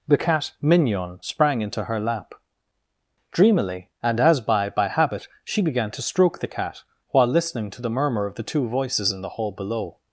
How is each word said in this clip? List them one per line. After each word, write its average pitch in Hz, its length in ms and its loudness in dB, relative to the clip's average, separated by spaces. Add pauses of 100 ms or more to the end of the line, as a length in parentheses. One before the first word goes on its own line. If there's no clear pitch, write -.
The 143 100 6
cat 156 340 -2 (100)
Mignon 107 600 2
sprang 143 400 0
into 104 240 -4
her 110 140 -2
lap. 110 340 -4 (1000)
Dreamily, 120 580 2 (100)
and 117 200 0
as 147 180 6
by 107 300 0
by 104 180 0
habit, 143 400 -2 (180)
she - 160 -2
began 120 300 0
to - 120 -10
stroke - 360 2
the - 80 -4
cat, - 360 -6 (260)
while 131 180 4
listening 123 440 0
to - 120 -12
the 117 80 -2
murmur 123 340 0
of 101 120 -6
the 113 80 -6
two 135 240 -2
voices 120 420 -2
in 95 120 -8
the 95 80 -6
hall 110 200 -4
below. 98 480 -6 (140)